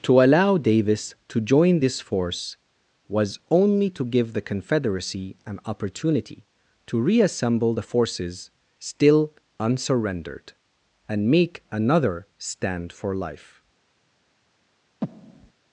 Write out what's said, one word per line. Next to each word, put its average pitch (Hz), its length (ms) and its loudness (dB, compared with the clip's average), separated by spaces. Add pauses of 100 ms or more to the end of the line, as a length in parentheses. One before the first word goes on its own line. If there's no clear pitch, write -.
To 131 160 6
allow 170 380 4
Davis 107 560 0 (140)
to - 120 -2
join 156 420 4
this 131 200 -2
force 90 560 -6 (520)
was 104 300 -2 (120)
only 202 400 2
to 170 140 -6
give 120 280 0
the 110 80 -4
Confederacy 98 960 -4 (100)
an 101 200 -10
opportunity 113 800 -4 (400)
to 120 120 -4
reassemble 120 760 2
the 113 100 -4
forces 92 680 -4 (280)
still 151 540 2 (260)
unsurrendered 107 960 -4 (560)
and 107 220 0
make 165 400 0
another 110 560 0 (100)
stand 87 560 -8
for 98 220 -6
life. 85 480 -10 (2000)